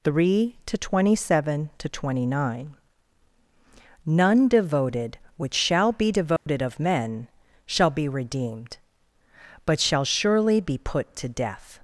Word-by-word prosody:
Three 185 +10 +2
to 220 - -4
twenty 200 +2 +1
seven 150 -2 0
to 160 -1 -7
twenty 130 0 -3
nine 135 +2 -5 1.3
None 185 +10 +5
devoted, 140 - +1 0.2
which 135 - -6
shall 190 +6 +4
be 220 -1 0
devoted 165 -7 -1
of 130 -1 -4
men, 120 -9 -2 0.4
shall 180 -4 +3
be 150 0 -3
redeemed; 120 -4 -6 0.9
but 155 -2 +1
shall 140 - +3
surely 215 +6 +3
be 145 -9 -4
put 140 +1 -6
to 130 - -7
death. 120 -5 -7
150 Hz, 125 wpm, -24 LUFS, 130-190 Hz, 1.3 s, None